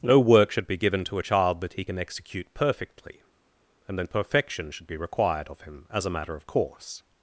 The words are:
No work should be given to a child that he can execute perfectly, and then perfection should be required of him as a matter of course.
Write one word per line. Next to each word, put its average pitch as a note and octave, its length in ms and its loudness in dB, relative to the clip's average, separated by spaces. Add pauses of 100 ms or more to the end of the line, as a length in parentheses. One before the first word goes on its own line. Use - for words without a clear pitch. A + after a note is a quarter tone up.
No B2+ 180 4
work A2+ 320 8
should G2 160 -2
be F#2+ 100 -2
given F#2+ 280 2
to G2 140 -4
a F#2 40 0
child F2+ 400 2
that F2+ 120 -6
he F#2 120 -8
can F#2 160 -6
execute - 540 -10
perfectly, - 680 -4 (640)
and G2 100 -6
then F2+ 100 -4
perfection G2+ 640 -4
should - 160 -16
be E2 100 -8
required D#2+ 500 -2
of - 140 -16
him D2 280 -18
as G2+ 160 -4
a F#2+ 40 0
matter D#2+ 260 -6
of D2+ 120 -16
course. - 560 -4 (180)